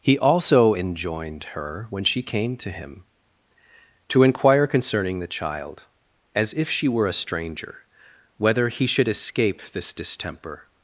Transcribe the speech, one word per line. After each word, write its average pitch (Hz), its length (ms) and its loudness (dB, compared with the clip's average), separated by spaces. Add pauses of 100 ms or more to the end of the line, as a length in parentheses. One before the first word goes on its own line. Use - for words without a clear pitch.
He 135 160 4
also 135 560 6
enjoined 82 800 -4
her, 80 380 -8
when 98 140 -6
she 123 180 -2
came 120 340 -4
to 104 140 -10
him, 76 340 -12 (1040)
to 131 160 6
inquire 135 420 4
concerning 98 540 -2
the 87 80 -8
child, 76 600 -8 (460)
as 107 200 -2
if 156 160 -4
she - 180 -2
were 117 180 2
a 92 60 0
stranger, - 680 -6 (580)
whether 113 320 2
he 131 160 -2
should 120 220 2
escape 107 540 -2 (100)
this - 200 -8
distemper. - 760 -10 (140)